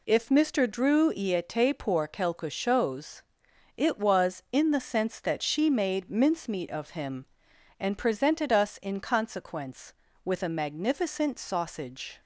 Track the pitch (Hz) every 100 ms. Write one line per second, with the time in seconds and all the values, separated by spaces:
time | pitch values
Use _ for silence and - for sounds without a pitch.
0 | - 226 - 269 311 - 247 226 269 302
1 | 320 - 196 175 170 233 254 285 - 170
2 | 151 - 180 165 156 - - 254 165 131
3 | - - _ _ _ _ _ - 302 -
4 | 208 190 180 - _ 269 320 285 - 226
5 | 220 - - 151 - - 311 254 190 190
6 | 185 202 285 320 - 196 170 151 143 165
7 | 139 131 131 _ _ _ _ _ 196 202
8 | 240 214 285 320 302 214 208 - 196 196
9 | - 226 220 185 - 160 135 - - _
10 | _ _ 185 185 175 160 151 151 208 277
11 | 339 - 302 - - 180 170 - 127 127
12 | - -